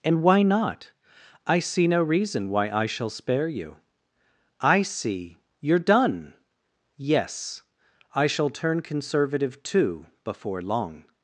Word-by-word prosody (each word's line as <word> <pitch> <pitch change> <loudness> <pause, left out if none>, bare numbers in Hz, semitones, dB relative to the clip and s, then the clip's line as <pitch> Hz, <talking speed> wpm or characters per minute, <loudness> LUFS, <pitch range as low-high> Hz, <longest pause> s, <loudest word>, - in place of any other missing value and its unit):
"And 160 +1 +2
why 185 +3 +7
not? 200 +3 0 0.5
I 165 - +3
see 175 +1 +1
no 170 0 +3
reason 165 - 0
why 105 +1 0
I 105 +1 0
shall 110 +1 -4
spare 130 +7 -2
you." 80 - -8 0.8
"I 195 - +5
see! 95 - -5 0.2
You're 165 +4 +3
done!" 170 - +3 0.6
"Yes! 145 +1 -2 0.5
I 140 +1 +3
shall 150 0 +1
turn 165 +4 -2
Conservative 145 -2 -2
too, 85 - 0 0.2
before 95 -3 -7
long. 90 -6 -4
145 Hz, 130 wpm, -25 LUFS, 105-170 Hz, 0.8 s, why